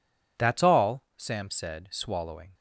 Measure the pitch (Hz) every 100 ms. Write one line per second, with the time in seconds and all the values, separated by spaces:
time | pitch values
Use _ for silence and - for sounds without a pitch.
0 | _ _ _ - 117 - 175 156 101 131
1 | _ _ - 110 98 - 85 80 92 -
2 | - 90 82 80 92 92